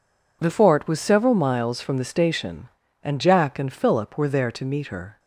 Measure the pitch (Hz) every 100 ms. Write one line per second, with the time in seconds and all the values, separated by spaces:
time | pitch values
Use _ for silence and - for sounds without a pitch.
0 | _ _ _ _ 165 - 208 147 - 156
1 | - 208 254 220 135 123 117 123 - 131
2 | 123 - 170 156 98 82 - _ _ _
3 | - 143 165 185 143 - 139 - 247 135
4 | 104 - 147 135 120 - 131 143 143 95
5 | 95 _